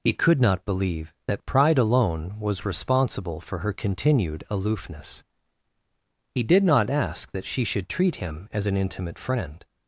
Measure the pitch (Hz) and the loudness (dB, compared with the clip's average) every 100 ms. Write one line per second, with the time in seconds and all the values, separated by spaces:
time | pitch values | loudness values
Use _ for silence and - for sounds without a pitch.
0 | 120 - - 156 117 95 - 92 95 82 | 0 2 2 4 4 2 -2 -2 0 -2
1 | 80 _ - 101 - 131 151 143 110 123 | -8 _ -6 -6 0 2 4 4 4 4
2 | 98 80 85 107 107 98 101 90 - 131 | 2 0 -6 -4 -2 -2 0 -2 2 0
3 | 131 - 87 78 - 90 101 101 101 95 | 2 -2 -4 -8 -6 -4 -4 -2 -2 0
4 | 147 139 82 78 - 101 101 110 - 76 | 2 4 2 -4 -4 -4 -2 -4 -6 -12
5 | - - _ _ _ _ _ _ _ _ | -12 -14 _ _ _ _ _ _ _ _
6 | _ _ _ 127 117 190 190 135 107 143 | _ _ _ -4 4 4 6 4 4 0
7 | 92 - - 95 - - 117 107 92 - | 0 -4 -6 -6 -4 -4 -2 -2 -4 0
8 | 180 - 85 78 95 107 98 98 95 - | 0 0 -6 -6 -6 -2 0 0 0 -2
9 | 87 - - 127 76 78 - _ | -6 -6 -4 -4 -4 -12 -20 _